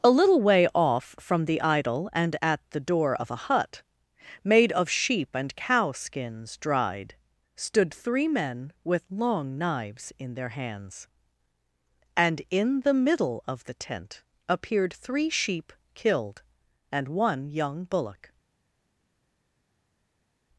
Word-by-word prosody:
A 240 - +10
little 340 +5 +7
way 195 -4 +7
off 130 -8 +2
from 175 -3 0
the 160 0 0
idol, 150 - +1
and 165 -2 0
at 160 -2 +1
the 150 - -5
door 155 -3 +1
of - - -6
a - - -5
hut, - - 0 0.6
made 225 +3 +7
of 180 -2 +1
sheep 180 - +1
and 135 +1 -4
cow 240 - +2
skins 115 -4 -9
dried, 100 - -2 0.4
stood 190 -8 +1
three 260 +6 -1
men 140 - -3
with 175 -1 -1
long 190 - -2
knives 125 -10 -5
in 125 -2 -10
their 125 -2 -6
hands; 105 -8 -10 1.1
and 170 -2 +3
in 230 +9 +2
the 280 +1 +3
middle 265 - +1
of 130 -2 -8
the - - -10
tent - - -11 0.2
appeared 185 +1 0
three 285 +5 -2
sheep 190 - -1 0.2
killed, 115 - -1 0.5
and 140 -1 -3
one 150 - 0
young 150 +2 -4
bullock. 135 - -5
160 Hz, 130 wpm, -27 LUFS, 130-210 Hz, 1.1 s, A